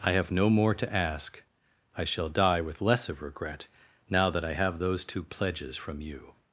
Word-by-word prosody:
I 90 - +4
have 95 -2 +2
no 95 +3 +4
more 110 0 +5
to 105 - -4
ask. 80 -6 -2 0.5
I - - -3
shall 80 - -1
die 90 +1 +4
with 80 -1 -8
less 120 +4 +3
of - - -7
regret - - -8 0.4
now 95 0 +4
that 85 0 -2
I 80 - -3
have 95 -2 0
those 90 0 -1
two - - -6
pledges - - -4
from 75 - -9
you." 75 -4 -12
90 Hz, 200 wpm, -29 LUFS, 80-95 Hz, 0.5 s, more